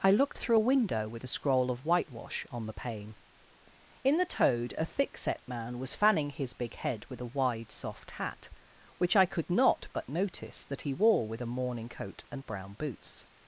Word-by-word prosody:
I 195 Hz, -, +7 dB
looked 275 Hz, +8 st, +3 dB
through 230 Hz, -2 st, +3 dB
a -, -, +8 dB
window 215 Hz, -, +2 dB
with 115 Hz, +1 st, -9 dB
a -, -, -4 dB
scroll 130 Hz, 0 st, +4 dB
of 125 Hz, +3 st, -4 dB
whitewash 160 Hz, -8 st, -1 dB
on 120 Hz, -3 st, -5 dB
the 110 Hz, -, -6 dB
pane. 110 Hz, -3 st, -7 dB, 0.9 s
In 280 Hz, +4 st, +5 dB
the 365 Hz, -, +3 dB
toad 120 Hz, -, +2 dB
a 160 Hz, -, 0 dB
thick 275 Hz, +11 st, -2 dB
set -, -, +1 dB
man 120 Hz, -1 st, -6 dB
was 130 Hz, +1 st, +1 dB
fanning 200 Hz, -9 st, +4 dB
his 140 Hz, -3 st, -3 dB
big 120 Hz, -2 st, -6 dB
head 110 Hz, -4 st, -4 dB
with 125 Hz, -, -9 dB
a 125 Hz, -, -5 dB
wide 120 Hz, -3 st, -1 dB
soft -, -, -2 dB
hat, -, -, -6 dB, 0.5 s
which 180 Hz, +3 st, +3 dB
I 190 Hz, -, +9 dB
could 170 Hz, -1 st, -4 dB
not 250 Hz, +9 st, +3 dB
but -, -, -5 dB
notice 180 Hz, +5 st, 0 dB
that 140 Hz, -, -6 dB
he 140 Hz, -, -2 dB
wore 210 Hz, -, +4 dB
with 115 Hz, +2 st, -7 dB
a -, -, -3 dB
morning 120 Hz, -1 st, -4 dB
coat 100 Hz, -4 st, -9 dB
and 135 Hz, -, -8 dB
brown 100 Hz, -2 st, -7 dB
boots. 135 Hz, -1 st, 0 dB
130 Hz, 205 wpm, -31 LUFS, 115-180 Hz, 0.9 s, I